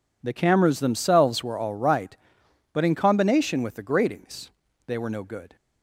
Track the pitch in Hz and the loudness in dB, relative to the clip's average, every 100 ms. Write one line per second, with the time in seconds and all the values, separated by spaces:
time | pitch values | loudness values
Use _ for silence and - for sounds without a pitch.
0 | _ _ 120 - 175 190 175 135 135 113 | _ _ -10 0 2 4 4 2 -2 -2
1 | - 175 135 113 123 107 110 104 135 139 | 2 4 4 0 -6 -6 -6 -2 0 0
2 | 92 - _ _ _ _ _ 151 165 156 | -4 -16 _ _ _ _ _ -2 0 2
3 | 196 202 196 294 - 139 117 - 104 156 | 2 2 2 2 0 -4 -4 -8 -2 0
4 | 214 92 - - - _ _ _ - 117 | 0 -4 -16 -20 -20 _ _ _ -8 -6
5 | 117 107 98 107 87 _ _ _ | -6 -8 -8 -14 -14 _ _ _